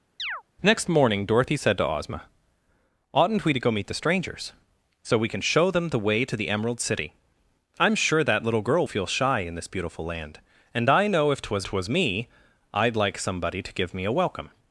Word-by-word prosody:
Next 210 -1 +4
morning 125 -11 +4
Dorothy 125 +8 +2
said - - +1
to - - +2
Ozma: - - -5 0.9
"Oughtn't 205 -5 +3
we 155 - +4
to 125 - -1
go 120 +1 +1
meet 105 -2 -3
the - - -5
strangers, 170 +3 -1 0.5
so - - +1
we 115 0 0
can - - -6
show 165 +4 +4
them 175 -2 0
the 125 -9 -2
way 105 +4 +2
to 130 - -5
the 105 -3 -3
Emerald 115 +3 -2
City? - - -3 0.6
I'm 215 +2 +4
sure 155 -5 +3
that 110 -4 +2
little 115 -1 +1
girl 105 - +1
feel - - -4
shy - - +1
in 85 0 -7
this 85 - -10
beautiful 80 - -7
land, 80 -2 -9 0.3
and 120 -1 0
I 195 - +6
know 155 -7 +3
if 135 -4 -2
'twas 105 -3 -4
twas 95 -2 -4
me 115 - +1 0.5
I'd 115 +3 +1
like 100 -3 +1
somebody 90 -1 -4
to - - -12
give 90 -1 -4
me 95 - -5
a 105 - -1
welcome." - - -2
115 Hz, 205 wpm, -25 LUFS, 100-150 Hz, 0.9 s, I